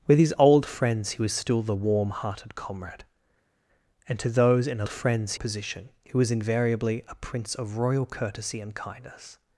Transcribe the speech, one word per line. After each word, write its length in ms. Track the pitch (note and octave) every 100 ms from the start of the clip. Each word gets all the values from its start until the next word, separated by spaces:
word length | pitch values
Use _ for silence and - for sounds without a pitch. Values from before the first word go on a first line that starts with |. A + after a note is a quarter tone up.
| -
With 100 | D3
his 160 | D#3 -
old 260 | C#3 D3
friends 460 | - - A#2+ A2+ G2+
he 100 | -
was 120 | A2
still 280 | - - A#2
the 140 | A2
warm 340 | G2 G#2+ G#2 G2+
hearted 460 | G2 A2 G2 A2
comrade, 480 | - - G2 E2+ - - _ _ _ _ _ _ _ _ _ -
and 100 | A#2+
to 80 | B2
those 400 | A#2+ B2 B2 B2+
in 100 | A#2
a 80 | G#2
friends 460 | - B2+ A2+ G#2+
position 560 | - A2 G#2 G2+ - G2 _ -
he 100 | B2
was 140 | A#2
invariably 760 | A#2 G#2+ A2+ A#2+ A2+ A#2 A2+ -
a 80 | -
Prince 400 | - B2 A2 -
of 220 | G#2+ G#2+
royal 280 | B2 C3+ B2+
courtesy 540 | - A2 G#2+ G#2 A2+
and 160 | G#2 G#2+
kindness. 640 | - F#2+ B2 - - - _